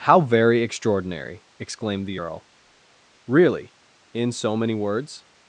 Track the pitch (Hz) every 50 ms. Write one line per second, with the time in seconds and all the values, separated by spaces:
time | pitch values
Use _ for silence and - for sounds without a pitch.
0 | - 143 156 185 156 120 117 113 113 117 117 117 117 113 - - - 113 104 98
1 | 90 92 87 78 64 62 87 92 _ _ _ _ 117 - - _ 117 107 101 98
2 | 98 98 98 92 87 82 80 82 _ _ _ _ _ _ _ _ _ _ _ _
3 | _ _ _ _ _ - 123 156 180 143 101 73 62 - _ _ _ _ _ _
4 | _ _ - 113 120 123 117 - - 110 107 110 113 113 110 107 104 101 101 117
5 | 143 151 - - _ _ _ _ _